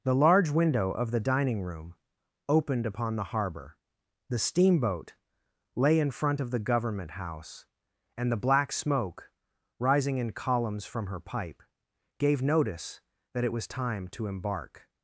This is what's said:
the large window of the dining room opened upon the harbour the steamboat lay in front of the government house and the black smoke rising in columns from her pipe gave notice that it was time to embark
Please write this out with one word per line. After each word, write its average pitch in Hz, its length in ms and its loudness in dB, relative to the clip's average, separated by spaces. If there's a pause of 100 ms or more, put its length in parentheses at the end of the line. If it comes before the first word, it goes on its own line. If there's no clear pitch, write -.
the 131 120 2
large 165 340 6
window 143 420 2
of 113 200 -2
the 117 80 0
dining 131 420 0
room 85 320 -8 (560)
opened 139 380 2
upon 113 300 -2
the 101 120 -4
harbour 82 480 -4 (520)
the 123 100 -2
steamboat 143 760 2 (640)
lay 151 240 4
in 147 100 2
front 143 320 0
of 123 120 -4
the 113 140 -2
government 110 540 -2
house 82 480 -10 (500)
and 123 140 0
the 117 80 0
black 135 320 2
smoke 120 640 -4 (440)
rising 135 400 2
in 117 140 -2
columns 113 540 -2
from 107 220 -6
her 92 120 -6
pipe 90 420 -8 (580)
gave 143 240 2
notice 131 580 0 (320)
that 123 140 0
it 107 80 0
was 113 160 -4
time 110 400 -4
to 110 180 -6
embark 95 640 -6 (140)